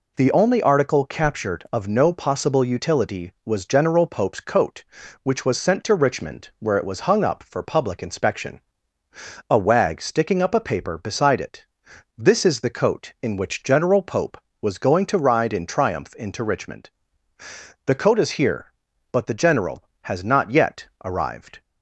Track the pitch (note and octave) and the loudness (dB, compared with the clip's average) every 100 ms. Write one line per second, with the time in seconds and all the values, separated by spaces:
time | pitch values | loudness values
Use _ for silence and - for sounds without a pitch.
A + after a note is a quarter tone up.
0 | _ - C3+ C#3+ A3+ B3 - C#3+ C#3+ D3 | _ 0 2 4 4 2 4 2 4 0
1 | C3+ - D3+ - G2+ E2+ - A#2+ G2 G#2+ | 0 -2 -2 -2 -8 -8 -6 -6 -2 2
2 | D#3 F3 D3 C#3 C#3+ C3+ B2+ B2 - D3+ | 2 2 -4 -2 0 0 0 -2 0 0
3 | G2 F#2+ F2+ _ - G#2+ - C3 D#3+ E3+ | -2 -6 -10 _ -6 -6 2 2 4 2
4 | E3+ - F#2+ - - G3 B2 - _ - | 0 -2 -4 -4 -2 0 0 -6 _ -20
5 | - - C3 C3 C3 B2 - F#3+ - G3+ | -20 -6 -4 -2 -2 0 0 -2 0 2
6 | C3+ - D#2+ B1 - _ G#2+ G2+ F#2+ F#2+ | 2 0 -10 -12 -18 _ 0 0 0 -6
7 | - G#3+ C3 - - F#2 - D#3+ A#2+ F2 | 0 2 0 -4 -8 -10 -2 -2 -2 -8
8 | - - G#2+ - - - _ _ _ _ | -10 -2 -2 -2 -12 -14 _ _ _ _
9 | _ - - - _ A#2+ F#2+ A#2 F2+ D#2+ | _ -20 -18 -20 _ 2 4 4 2 -2
10 | - - D#3 F#3 F#3 A3+ - G2 F2+ D#2+ | -4 -4 0 0 0 -2 -2 -6 -6 -10
11 | G#2+ - C#3+ C3 - - _ _ _ - | -8 0 2 2 -4 -14 _ _ _ -20
12 | _ - A#2+ A#3 F#3+ C#3 A#2 - A#2+ D#2+ | _ 0 2 4 2 0 -4 0 0 0
13 | - _ A#2 G2 F#2 - - C#3 F3+ G3 | -12 _ -6 -4 -4 -6 2 2 4 2
14 | F#3+ G#2 D#2+ - _ _ G#2+ F#2 C3+ E3 | 2 -4 -4 -10 _ _ -6 0 2 2
15 | G3 G3 C3+ A#2 A2+ G#2 E2+ - C3 D#2 | 2 0 2 2 0 -4 -4 0 0 -2
16 | D2 - G#2 - A2 F2+ - G#1+ - _ | -10 -12 -10 -6 -4 -4 -6 -16 -18 _
17 | _ _ _ _ - - - _ - C3 | _ _ _ _ -20 -20 -20 _ -2 2
18 | G3 A3 D3 - B2 C2 - _ _ _ | 4 4 0 2 0 0 -8 _ _ _
19 | _ B2+ - A2 E3+ C#3 F2 B1+ _ _ | _ -4 -4 0 2 2 -2 -8 _ _
20 | - F#2+ G2 C3+ G#2+ C#3 B2+ - - _ | -8 -6 2 2 4 2 2 -2 -20 _
21 | F#2+ F2+ C#2 A#1 - - _ _ | -8 -4 -4 -8 -18 -20 _ _